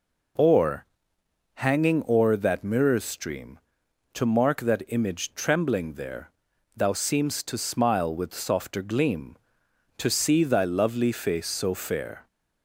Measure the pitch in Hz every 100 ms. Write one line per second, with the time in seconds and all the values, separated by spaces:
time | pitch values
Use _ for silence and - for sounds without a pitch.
0 | _ _ _ - 156 139 80 71 _ _
1 | _ _ _ _ _ - 131 143 160 160
2 | - 117 113 107 98 90 101 117 139 117
3 | - - 82 69 62 67 _ _ _ _
4 | _ - 120 113 131 147 117 107 - 117
5 | 107 87 - - - 156 156 104 80 71
6 | 65 64 - _ _ _ _ - 101 95
7 | - 147 147 - - 120 - - 120 104
8 | 85 80 90 - - 95 - 101 98 117
9 | 156 82 65 - _ _ _ _ _ -
10 | 127 - - 156 156 113 92 90 110 117
11 | 120 117 - 82 - - 95 90 - 82
12 | 60 52 _ _ _ _